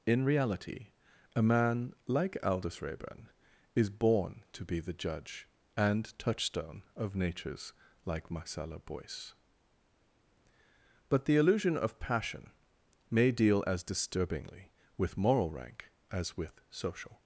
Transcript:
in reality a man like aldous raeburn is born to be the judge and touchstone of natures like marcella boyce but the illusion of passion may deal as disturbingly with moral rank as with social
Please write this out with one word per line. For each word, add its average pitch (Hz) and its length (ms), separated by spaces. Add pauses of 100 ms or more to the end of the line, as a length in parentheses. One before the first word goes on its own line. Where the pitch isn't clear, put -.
in 123 180
reality 131 600 (480)
a 117 80
man 117 500 (140)
like 160 360
aldous 92 380
raeburn - 480 (460)
is 107 160
born 110 600
to - 140
be 85 140
the 82 140
judge - 540 (300)
and 104 400
touchstone 90 680 (100)
of 98 200
natures 90 580 (300)
like 80 280
marcella 80 480
boyce - 560 (1700)
but 135 180
the 151 100
illusion 170 420
of - 220
passion - 500 (600)
may 120 200
deal 107 360
as 90 160
disturbingly 90 880 (260)
with 92 200
moral 101 340
rank 64 400 (200)
as 90 240
with - 260 (100)
social - 540